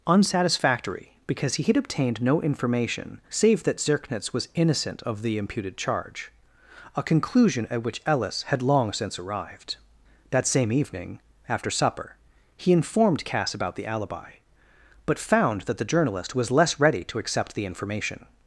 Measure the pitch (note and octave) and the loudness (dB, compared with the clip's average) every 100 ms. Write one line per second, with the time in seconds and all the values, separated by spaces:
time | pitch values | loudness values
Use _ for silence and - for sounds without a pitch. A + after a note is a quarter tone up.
0 | - F#3 F#3+ F3+ F3+ - C#3 A#2+ - - | 6 4 6 4 2 2 2 2 -2 -10
1 | - _ - C#3 C3+ - D3+ C#4 - - | -14 _ -6 -2 -2 0 2 2 0 -2
2 | B2+ A2+ A#2+ D#3 D#3 C#3 A#2+ A#2+ A#2 - | -2 0 2 2 0 0 0 0 -2 -6
3 | - - _ - G#3+ G#3+ - - - D3 | -10 -16 _ 2 4 4 0 -2 0 -2
4 | - A2+ - B2+ - - E3 D3 - - | -2 -8 -4 -6 -4 2 2 2 -2 -6
5 | - G#2 A2+ G#2+ G2+ - F#2+ F#2 - G#2+ | -6 -4 -2 -2 -4 -6 -8 -6 -4 -4
6 | - - - _ _ _ _ - - - | -6 -16 -16 _ _ _ _ -20 -8 -8
7 | - D#3+ - B3 A3 B2+ A2 A#2+ A#2 - | 0 0 4 4 4 2 -4 -4 -4 -4
8 | - D3 F#2+ - - C3 B2 C#3+ G#2+ - | -2 0 0 -6 -4 0 4 4 2 -2
9 | G2+ - F2+ G#2 E2 - - - _ _ | -6 -6 -6 -6 -8 -14 -14 -14 _ _
10 | _ _ _ C3+ - C#3 A2+ C3 C#3+ F#2 | _ _ _ 0 2 2 2 0 0 -6
11 | F2+ G#2 _ _ - A2+ G#2+ - C3 - | -10 -14 _ _ -4 -4 -2 0 0 -2
12 | - - _ _ _ _ F#3 F3 - A3 | -12 -14 _ _ _ _ 4 4 4 4
13 | A3 C#3 - A#2 F#2+ G#2+ F#2+ F#2+ G#2 A2 | 4 2 -2 -2 -2 -4 -4 -4 -6 -4
14 | G2+ E2+ - - _ _ _ _ _ - | -4 -8 -12 -20 _ _ _ _ _ -8
15 | - D3 - A3 D#3 G#2 - A2+ G#2+ D#3+ | -4 -4 2 2 2 0 -4 -4 0 2
16 | C#3+ F#2+ - B2+ A#2 C3 E3 - D3+ A#2 | 2 -2 -4 -4 2 4 4 4 2 2
17 | - A#2 - B2 G#2 - G2 - G2+ G#2+ | -6 -8 -4 -4 -4 -6 -8 -6 -6 -4
18 | - - - _ | -6 -8 -18 _